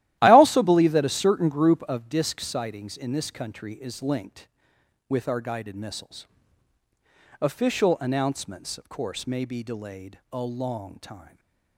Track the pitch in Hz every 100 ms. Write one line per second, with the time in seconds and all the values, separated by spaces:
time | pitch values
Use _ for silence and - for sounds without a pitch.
0 | _ _ 180 247 302 262 190 175 170 151
1 | 139 - 196 202 165 143 160 165 - 123
2 | 117 156 156 - - 131 113 104 101 -
3 | 131 143 - - 113 - 110 110 127 -
4 | 135 135 95 - - _ _ _ _ _
5 | _ 131 143 120 117 117 104 98 107 -
6 | - - - _ _ _ _ _ _ _
7 | _ _ _ - 147 - 254 - 196 160
8 | 127 135 135 139 - 90 - - _ -
9 | 107 - - 127 127 120 117 110 104 98
10 | 95 - _ 131 123 120 127 117 95 -
11 | - 101 - _ _ _ _